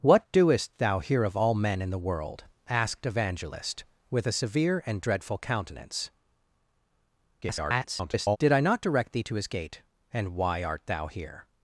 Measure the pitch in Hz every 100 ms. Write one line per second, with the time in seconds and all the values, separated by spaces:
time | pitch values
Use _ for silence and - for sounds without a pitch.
0 | 139 208 _ 190 170 123 - _ 110 98
1 | - 135 104 95 113 107 104 92 92 95
2 | 90 85 76 - - _ - 120 110 -
3 | 131 110 101 90 82 80 - - - _
4 | _ 127 117 - 117 147 165 185 120 104
5 | 120 95 - 101 - 113 92 - - -
6 | - _ _ _ _ _ _ _ _ _
7 | _ _ _ _ - - 76 123 - -
8 | 90 107 - 104 147 139 160 240 196 139
9 | 117 120 - 107 - 92 80 - _ _
10 | _ 120 98 87 90 87 85 78 - 85
11 | 78 92 80 - - _